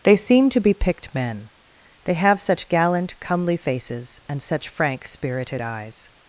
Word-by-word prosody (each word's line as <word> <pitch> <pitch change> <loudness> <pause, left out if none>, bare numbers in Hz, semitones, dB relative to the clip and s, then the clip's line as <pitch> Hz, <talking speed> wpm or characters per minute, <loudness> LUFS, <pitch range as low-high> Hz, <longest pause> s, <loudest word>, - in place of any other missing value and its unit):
They 205 - +9
seem 250 +6 +5
to 255 -1 +3
be 210 -3 +4
picked 180 -3 -4
men: 115 -5 -5 0.5
they 180 - 0
have 200 +3 +4
such 190 -3 0
gallant, 175 +1 +1
comely 175 -1 -1
faces 125 -6 -4
and 145 -1 -6
such 155 +3 0
frank, 145 -5 -2
spirited 130 -2 -4
eyes. 110 -1 -8
165 Hz, 160 wpm, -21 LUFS, 125-185 Hz, 0.5 s, They